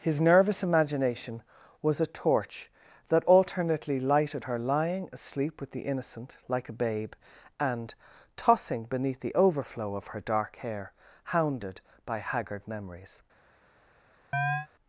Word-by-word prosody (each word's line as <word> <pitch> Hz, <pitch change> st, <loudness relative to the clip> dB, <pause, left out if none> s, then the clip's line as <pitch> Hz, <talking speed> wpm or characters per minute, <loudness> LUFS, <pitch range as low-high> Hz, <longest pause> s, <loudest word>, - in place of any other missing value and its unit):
His 155 Hz, -3 st, +1 dB
nervous 185 Hz, +5 st, +7 dB
imagination 135 Hz, -9 st, +1 dB, 0.4 s
was 155 Hz, +1 st, +3 dB
a 160 Hz, -, +2 dB
torch 160 Hz, -, -1 dB, 0.4 s
that 165 Hz, 0 st, +4 dB
alternately 170 Hz, -6 st, +4 dB
lighted 145 Hz, +1 st, +1 dB
her 120 Hz, -2 st, -3 dB
lying 155 Hz, +9 st, -1 dB
asleep 145 Hz, +3 st, -2 dB
with 140 Hz, -, -10 dB
the -, -, -7 dB
innocent, 130 Hz, -3 st, -4 dB
like 125 Hz, 0 st, -3 dB
a 115 Hz, -, -12 dB
babe, 110 Hz, -2 st, -3 dB, 0.4 s
and 120 Hz, -5 st, -2 dB, 0.4 s
tossing 235 Hz, -, +3 dB
beneath 130 Hz, +2 st, -3 dB
the -, -, -6 dB
overflow 130 Hz, -, +1 dB
of 100 Hz, -, -10 dB
her 105 Hz, -, -7 dB
dark 110 Hz, -2 st, -2 dB
hair, 105 Hz, -5 st, -8 dB, 0.4 s
hounded 130 Hz, -, -1 dB, 0.2 s
by -, -, -4 dB
haggard 100 Hz, -1 st, -5 dB
memories. 95 Hz, -4 st, -11 dB
135 Hz, 125 wpm, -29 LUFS, 115-160 Hz, 0.4 s, nervous